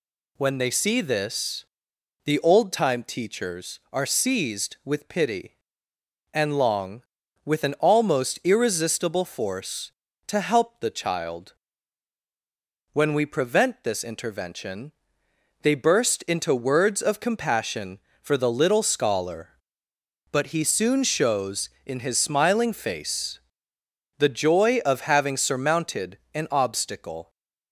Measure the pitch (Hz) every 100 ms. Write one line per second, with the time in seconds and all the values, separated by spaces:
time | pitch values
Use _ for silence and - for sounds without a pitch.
0 | _ _ _ _ 135 135 127 - 202 247
1 | 160 107 104 - - - - _ _ _
2 | _ _ - 147 165 196 202 - 147 123
3 | 117 - 110 - 92 87 - - _ 131
4 | 139 - 254 262 131 101 - - 131 147
5 | _ 180 143 98 - _ _ _ _ _
6 | _ _ _ 156 151 143 123 104 95 110
7 | _ _ _ _ - 151 156 - 165 220
8 | 214 139 131 - 170 208 240 175 160 -
9 | 175 175 180 - 107 95 - - - _
10 | _ _ - 208 170 233 233 _ 113 -
11 | - 90 82 85 98 _ _ _ _ _
12 | _ _ _ _ _ _ _ _ _ 143
13 | 151 147 147 - 123 151 254 - 117 107
14 | 117 107 117 101 90 87 101 95 143 _
15 | _ _ _ _ _ _ 151 143 160 196
16 | 247 - - 170 - 131 120 151 202 202
17 | - 208 240 226 156 117 - 117 95 92
18 | _ _ - 139 123 117 170 214 208 -
19 | 110 95 90 82 82 _ _ _ _ _
20 | _ _ _ 147 143 160 156 - 226 269
21 | 262 - 131 104 98 101 - _ - 127
22 | 131 117 - 143 165 208 233 - - 82
23 | - - - - _ _ _ _ _ _
24 | _ _ 143 117 151 175 220 254 143 131
25 | - 147 139 135 - 131 143 170 165 110
26 | 92 - _ 151 160 143 127 110 - 101
27 | - 80 - _ _ _ _